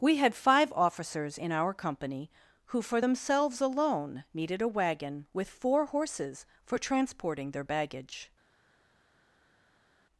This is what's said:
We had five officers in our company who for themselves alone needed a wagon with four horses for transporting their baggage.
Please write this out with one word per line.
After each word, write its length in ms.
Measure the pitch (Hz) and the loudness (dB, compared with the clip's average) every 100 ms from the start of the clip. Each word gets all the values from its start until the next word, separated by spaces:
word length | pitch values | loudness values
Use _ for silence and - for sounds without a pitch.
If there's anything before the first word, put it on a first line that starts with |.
We 140 | 269 | 4
had 180 | 302 262 | 6 4
five 400 | - 262 269 302 | 4 6 6 6
officers 640 | - 175 - 165 156 147 - | 4 2 2 -6 -4 -4 -4
in 160 | 170 | -2
our 220 | 160 175 | 0 0
company 580 | 190 170 139 135 135 151 _ _ _ _ | -2 -6 -4 -6 -6 -10 _ _ _ _
who 140 | 247 | -4
for 200 | - 233 | 0 2
themselves 640 | 247 254 - 277 294 247 | 2 0 2 2 2 0
alone 640 | 269 262 302 180 147 127 - | -2 2 0 0 -4 -10 -10
needed 300 | 160 160 190 | -6 -4 -2
a 60 | 226 | -2
wagon 580 | 208 175 151 143 143 147 | 0 0 0 -6 -10 -8
with 160 | 185 190 | -6 -6
four 380 | - 254 285 285 | -4 2 2 2
horses 580 | 285 311 - 139 131 - _ | -2 -4 -4 -8 -8 -20 _
for 140 | - 240 | -6 -4
transporting 720 | - 269 262 - 175 143 139 | 0 0 0 -2 -4 -4 -6
their 140 | 139 | -6
baggage. 680 | 139 151 151 131 131 - - _ _ _ _ _ _ _ _ _ _ _ _ _ _ _ _ _ _ | -2 -2 -2 -6 -12 -14 -16 _ _ _ _ _ _ _ _ _ _ _ _ _ _ _ _ _ _